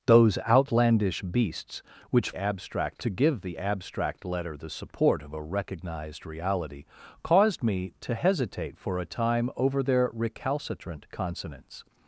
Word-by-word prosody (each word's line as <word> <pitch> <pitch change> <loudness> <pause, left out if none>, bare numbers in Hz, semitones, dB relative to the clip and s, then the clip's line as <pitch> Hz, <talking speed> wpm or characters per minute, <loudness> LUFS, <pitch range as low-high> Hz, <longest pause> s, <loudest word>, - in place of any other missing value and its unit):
Those 115 -4 +8
outlandish 115 - +4
beasts, 95 0 -2 0.3
which - - +3
abstract 100 -1 -3
to - - -1
give 135 - +2
the 90 -3 -7
abstract 100 -1 -3
letter 85 -4 -4
the 80 +2 -11
support 75 - +1
of 75 +1 -15
a 80 -1 -6
recognized 80 -3 -6
reality, 80 -3 -4 0.4
caused 195 0 +5
me 95 -5 -1
to 120 - -3
hesitate 145 - 0
for 90 -1 -4
a 90 - -4
time 120 +1 0
over 135 +1 +2
their 125 -1 +3
recalcitrant 115 - -5
consonants. 85 -6 -7
100 Hz, 135 wpm, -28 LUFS, 85-120 Hz, 0.4 s, Those